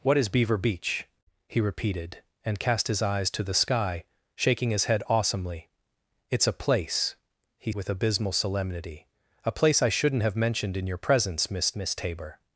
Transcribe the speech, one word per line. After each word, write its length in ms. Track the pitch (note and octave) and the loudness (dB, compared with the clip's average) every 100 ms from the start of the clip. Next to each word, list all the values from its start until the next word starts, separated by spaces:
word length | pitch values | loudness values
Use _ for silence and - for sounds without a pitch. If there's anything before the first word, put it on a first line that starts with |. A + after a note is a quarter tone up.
"What 140 | C3 C#3+ | 4 4
is 120 | A2 | 4
Beaver 280 | B2+ A2 G#2+ | 2 4 2
Beach?" 500 | A2+ F#2 - - - _ _ _ _ | 2 0 -4 -6 -8 _ _ _ _
he 140 | - | 0
repeated, 600 | G#2 - G#2+ F2+ E2+ - _ _ | 0 0 -2 -2 -6 -12 _ _
and 160 | A2+ G#2 | -4 0
cast 280 | - A2+ - | 0 0 0
his 140 | G#2 | 0
eyes 280 | G#2 G2+ F#2+ | 0 0 -2
to 120 | - | -2
the 100 | G2 | -2
sky, 500 | F#2 - A#2+ G2 F2 - _ _ | 0 2 0 0 -4 -10 _ _
shaking 360 | - C3+ A#2+ B2 | -2 0 2 0
his 140 | G#2 | 0
head 180 | - G#2+ - | 2 0 2
awesomely. 640 | A2+ G#2 G2+ F2+ E2 - _ _ _ _ _ _ | 2 2 -2 -4 -8 -12 _ _ _ _ _ _
"It's 160 | B2 - | 0 0
a 60 | |
Place," 640 | - - A#2 D#2+ - - - _ _ _ _ | 0 0 0 0 -4 -4 -6 _ _ _ _
he 120 | - | -4
with 140 | G2+ F#2+ | -4 -4
abysmal 460 | F#2+ A2+ G#2 G#2 | 0 0 0 -2
solemnity, 720 | - G2+ G2 F#2+ F2 E2+ D2+ _ _ _ _ - | -2 -2 -2 -2 -6 -8 -14 _ _ _ _ -6
"a 60 | |
Place 300 | - D#3 D3 | 2 2 4
I 60 | A#2+ | 2
shouldn't 340 | - D3 C3+ | 2 2 2
have 140 | G#2+ G#2 | 0 2
mentioned 400 | A#2 A2+ G2+ F#2 | 0 0 -2 -2
in 100 | F#2 | -4
your 120 | F2+ | -4
presence, 520 | - C3+ G2 E2 - | 2 2 2 -4 -4
Miss 220 | F#2+ - | -2 -2
Miss 200 | G#2 F#2+ | -4 -6
Tabor." 460 | - F#2 E2+ D#2 - _ | -4 -4 -6 -10 -14 _